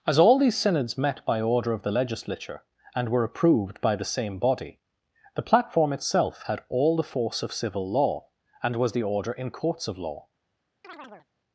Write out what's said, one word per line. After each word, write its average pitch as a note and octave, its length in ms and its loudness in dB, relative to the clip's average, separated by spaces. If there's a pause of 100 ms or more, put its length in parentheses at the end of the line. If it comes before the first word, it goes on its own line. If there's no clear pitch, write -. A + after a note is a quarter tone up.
As D3 100 4
all G#3+ 220 8
these C4 180 2
synods D3+ 400 0
met C#3 280 -2
by A2+ 160 2
order A#2 300 2
of A2 120 -4
the G#2+ 80 0
legislature, A2 720 -4 (320)
and B2 140 -2
were A#2+ 140 2
approved A2 580 2
by G#2+ 140 2
the G2 100 -6
same G#2 340 -4
body, A#2 400 -2 (560)
the A#2+ 100 -4
platform E3 480 2
itself - 540 -2
had G#2+ 220 -4
all D3 260 2
the D#3+ 80 0
force - 400 -4
of A2 100 -8
civil G2 360 -4
law, G#2 360 -2 (380)
and A#2+ 120 -2
was A#2 180 0
the B2 100 -2
order G#2 280 -2
in B2+ 200 -8
courts - 360 -4
of G2 100 -8
law. E2 280 -8 (1300)